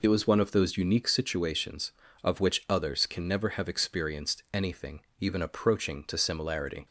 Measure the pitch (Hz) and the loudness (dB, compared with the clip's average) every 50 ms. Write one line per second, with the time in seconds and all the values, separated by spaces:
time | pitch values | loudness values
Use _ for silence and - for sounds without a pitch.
0 | - 107 107 104 - - 107 104 101 - - 101 95 90 - - 92 90 104 117 | 6 6 4 4 6 4 6 4 4 4 4 4 4 4 2 0 2 4 4 2
1 | - - - - - - - 92 85 80 76 - - - - 76 - - _ _ | 2 2 0 0 -2 -2 -2 0 0 0 0 -2 -4 -6 -6 -10 -10 -10 _ _
2 | _ - _ _ - - 90 - 95 92 - - - - 98 92 78 76 69 - | _ -20 _ _ 0 0 2 4 2 2 2 0 0 0 0 0 0 -2 0 -2
3 | - - - 90 85 87 98 98 107 104 - - 92 87 85 - - - - 92 | -2 -2 -2 -4 -2 0 0 0 0 -2 -2 -2 -4 -4 -2 -2 -2 -2 -2 -4
4 | 78 78 76 73 71 - - - _ _ - 101 98 92 82 - - 73 71 73 | -2 -2 -4 -4 -4 -6 -6 -6 _ _ -4 -2 -2 -2 -4 -6 -10 -12 -12 -14
5 | _ _ _ _ 95 98 87 90 85 78 - - - 117 110 - - - 73 71 | _ _ _ _ -4 -2 0 -2 -4 -4 -6 0 2 2 2 2 -2 -6 -6 -8
6 | 76 - - - - - 85 78 78 80 80 78 71 69 - - - _ | -8 -6 -4 -2 -2 -2 -2 -4 -4 -4 -4 -4 -4 -6 -8 -10 -12 _